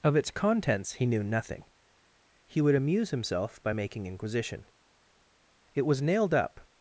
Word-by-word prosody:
Of 150 -1 +5
its 150 - +3
contents 205 - +1
he 125 - -1
knew 115 -3 +1
nothing. 110 +2 -3 0.8
He 155 - 0
would 145 -1 +6
amuse 170 +11 +2
himself 120 -7 -3
by 110 - -1
making 105 -1 -5
inquisition. 110 +5 -5 1.1
It 140 - +1
was 140 -2 +3
nailed 185 +2 +3
up. - - 0
140 Hz, 150 wpm, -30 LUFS, 110-155 Hz, 1.1 s, would